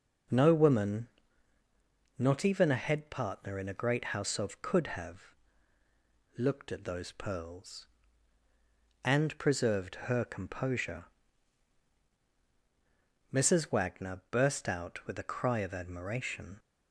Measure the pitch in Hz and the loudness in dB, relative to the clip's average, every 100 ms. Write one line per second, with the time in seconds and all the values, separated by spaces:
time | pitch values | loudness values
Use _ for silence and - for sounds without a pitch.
0 | _ _ _ 120 151 160 156 117 101 107 | _ _ _ 6 6 8 6 6 2 -4
1 | 117 _ _ _ _ _ _ _ _ _ | -8 _ _ _ _ _ _ _ _ _
2 | _ - 127 139 196 196 170 127 - 156 | _ 0 2 4 2 4 4 4 0 -2
3 | 151 - 107 95 - 98 98 98 117 120 | -4 -4 -4 -4 -6 -6 -6 -2 -2 0
4 | - 104 101 - 101 - - 180 143 - | -2 -4 -4 -4 -6 -6 0 0 0 -8
5 | 85 92 - _ _ _ _ _ _ _ | -10 -14 -20 _ _ _ _ _ _ _
6 | _ _ _ - 127 139 - 92 98 90 | _ _ _ -2 -2 -2 -8 -8 -6 -6
7 | 90 - 107 92 82 90 - - - _ | -8 -10 -6 -6 -8 -14 -16 -18 -20 _
8 | _ _ _ _ _ _ _ _ _ _ | _ _ _ _ _ _ _ _ _ _
9 | 127 143 156 - 151 135 120 101 92 - | 2 2 2 2 2 4 2 0 -2 -10
10 | - 123 110 - 90 - 131 123 - 82 | -2 -2 -2 -8 -10 -4 -2 -2 -4 -10
11 | - _ _ _ _ _ _ _ _ _ | -16 _ _ _ _ _ _ _ _ _
12 | _ _ _ _ _ _ _ _ _ _ | _ _ _ _ _ _ _ _ _ _
13 | _ _ _ 131 131 175 147 113 92 - | _ _ _ 2 4 4 4 0 0 -4
14 | 95 92 _ 117 139 - - 87 87 - | -8 -8 _ 2 2 2 -4 -4 -6 -10
15 | - 95 - - 127 117 95 92 87 87 | -10 -8 -8 -2 0 0 -2 -6 -8 -8
16 | 92 123 - - 87 101 _ _ _ | -6 -6 -6 -10 -12 -16 _ _ _